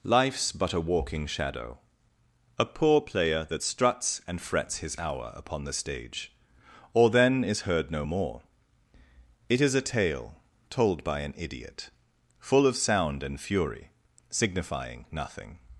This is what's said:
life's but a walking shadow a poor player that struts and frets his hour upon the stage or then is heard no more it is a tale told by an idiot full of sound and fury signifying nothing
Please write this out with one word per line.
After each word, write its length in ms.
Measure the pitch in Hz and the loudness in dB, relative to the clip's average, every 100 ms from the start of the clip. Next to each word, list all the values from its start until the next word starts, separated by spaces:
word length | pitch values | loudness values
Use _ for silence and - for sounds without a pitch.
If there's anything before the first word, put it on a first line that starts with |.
life's 480 | 95 120 131 135 - | 4 4 4 -2 -6
but 220 | - 92 | -2 -2
a 60 | 87 | 0
walking 480 | 82 87 73 80 73 | 0 0 0 -6 -6
shadow 500 | - 69 62 58 - _ _ _ _ _ _ _ - | -4 -4 -6 -12 -14 _ _ _ _ _ _ _ -4
a 80 | |
poor 360 | - - 156 151 | -4 2 4 4
player 440 | 147 101 82 80 80 | 2 0 2 0 -2
that 140 | 80 | -6
struts 600 | - - 123 - - - - | -6 2 0 2 -6 -6 -8
and 140 | 87 | -8
frets 380 | - 85 - - | -2 -2 -2 -8
his 200 | 82 - | -8 -6
hour 360 | 82 67 58 - | -6 -6 -8 -12
upon 300 | - 78 69 | -8 -8 -6
the 80 | |
stage 580 | 69 78 65 58 - - _ _ _ - - - | -6 -6 -8 -8 -12 -12 _ _ _ -20 -20 -2
or 160 | 117 117 | 4 6
then 320 | 120 127 131 | 8 6 4
is 200 | 101 104 | 0 -2
heard 280 | 101 85 73 | 0 0 0
no 160 | 78 | -4
more 380 | 73 90 80 58 _ _ _ _ _ _ _ - - _ _ | -2 -2 -4 -6 _ _ _ _ _ _ _ -20 -20 _ _
it 120 | 127 | 4
is 140 | 143 | 6
a 60 | 131 | 4
tale 540 | - 117 90 69 57 - _ _ _ | 0 0 2 0 -8 -18 _ _ _
told 340 | - 110 82 | 2 4 4
by 180 | 78 73 | -2 -4
an 120 | 73 67 | -6 -8
idiot 540 | 80 64 - - - _ _ _ _ _ | -8 -8 -12 -16 -16 _ _ _ _ _
full 280 | - 135 139 | 2 4 4
of 100 | 120 | 2
sound 460 | - 104 78 69 | 2 2 2 -2
and 180 | 69 69 | -6 -8
fury 500 | - 98 73 55 - _ _ _ _ | -2 0 0 -4 -16 _ _ _ _
signifying 760 | - 110 90 78 71 62 60 60 | -2 -2 -2 -4 -6 -6 -12 -10
nothing 480 | 78 67 - 52 85 - | -8 -8 -10 -16 -18 -20